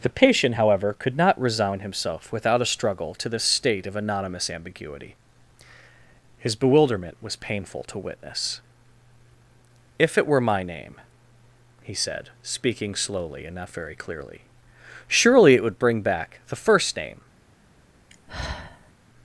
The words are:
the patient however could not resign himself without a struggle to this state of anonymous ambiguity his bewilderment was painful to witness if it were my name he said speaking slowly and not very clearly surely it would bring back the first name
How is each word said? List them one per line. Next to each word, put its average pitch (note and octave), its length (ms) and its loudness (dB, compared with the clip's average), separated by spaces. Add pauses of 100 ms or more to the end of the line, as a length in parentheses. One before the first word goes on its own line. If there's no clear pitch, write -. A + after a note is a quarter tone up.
the B2+ 80 -2
patient G3+ 460 6
however G#2 440 2
could C3 200 -4
not F3+ 220 2
resign G#2+ 420 0
himself F#2+ 500 -8
without A2+ 300 0
a A#2+ 80 -2
struggle F2 500 -4
to - 100 -6
this A2+ 140 -4
state G2+ 440 -2
of G2 100 -8
anonymous G2 520 -4
ambiguity D#2+ 680 -14 (1200)
his A2+ 180 -6
bewilderment B2+ 680 2
was G#2+ 140 -12
painful - 500 -10
to - 140 -12
witness - 640 -10 (1400)
if D#3+ 200 2
it G#3 100 2
were C#3+ 140 4
my G#2 220 0
name E2+ 320 -12 (840)
he - 140 -14
said - 360 -8 (120)
speaking G#2 520 -4
slowly D#2+ 500 -8
and F2 100 -14
not F2+ 180 -12
very D#2 240 -12
clearly C#2 460 -14 (680)
surely A3+ 460 8
it G#2+ 100 2
would A2 140 -4
bring A#2 220 2
back F#2 460 -4
the B2+ 100 -8
first - 380 0
name C2 260 -12 (2000)